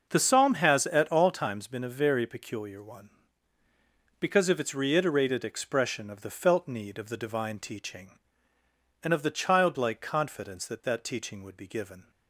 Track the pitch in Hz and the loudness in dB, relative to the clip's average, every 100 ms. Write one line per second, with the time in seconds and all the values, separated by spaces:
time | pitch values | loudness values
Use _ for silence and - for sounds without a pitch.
0 | _ 170 - 262 277 175 160 139 - 151 | _ 0 4 6 6 4 4 4 4 2
1 | 156 160 180 - 107 101 104 127 123 127 | 4 4 4 2 -6 -6 -8 -8 -8 0
2 | 147 131 117 120 - 117 104 98 104 120 | 2 2 -2 -6 -8 -8 -8 -14 -18 -20
3 | 104 _ _ _ _ _ _ _ _ _ | -20 _ _ _ _ _ _ _ _ _
4 | _ _ 165 202 185 156 143 139 135 160 | _ _ 2 2 4 0 -2 -2 2 2
5 | 180 143 135 127 110 - - 135 120 - | 4 2 2 0 -4 -8 -2 0 0 -4
6 | 104 104 107 - 180 175 160 120 101 101 | -12 -12 -12 0 2 2 0 -8 -8 -10
7 | 107 113 113 113 110 107 - 104 - 92 | -10 -8 -6 -4 -4 -8 -10 -10 -12 -14
8 | 95 _ _ _ _ _ _ _ _ _ | -20 _ _ _ _ _ _ _ _ _
9 | 165 165 151 - - 185 180 135 117 110 | -2 0 0 -2 2 4 4 2 -2 -2
10 | - 156 151 - 101 92 - 113 - 117 | -4 -2 -2 -6 -12 -12 -10 -8 -4 -4
11 | - 123 - 104 95 92 98 113 95 92 | -4 -8 -8 -12 -16 -16 -10 -8 -8 -14
12 | _ _ | _ _